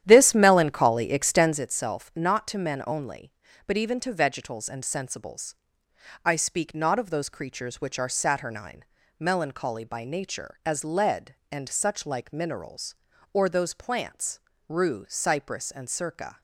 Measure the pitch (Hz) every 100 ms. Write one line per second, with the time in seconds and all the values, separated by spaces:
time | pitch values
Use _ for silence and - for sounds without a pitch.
0 | - 240 269 220 196 185 151 - 123 117
1 | 113 139 - - 160 151 123 - 117 95
2 | - - 170 214 - 202 170 139 113 151
3 | 127 67 - _ _ - - 202 220 247
4 | 262 180 143 131 - 113 - 131 - 147
5 | 127 - 90 - - - _ _ _ _
6 | - - 175 165 - 180 156 156 160 208
7 | 202 156 139 - 135 - 123 - 139 -
8 | 127 - 160 139 123 107 92 52 - _
9 | _ _ 160 185 147 - 135 113 110 113
10 | 120 170 190 - - - 160 147 156 175
11 | 208 95 - _ _ 143 135 - 208 -
12 | 151 127 - 147 170 113 73 - - -
13 | _ _ _ 202 190 180 175 - - 240
14 | 107 - - - _ _ _ 160 180 110
15 | - - 180 151 - 117 - 143 127 -
16 | 175 - - -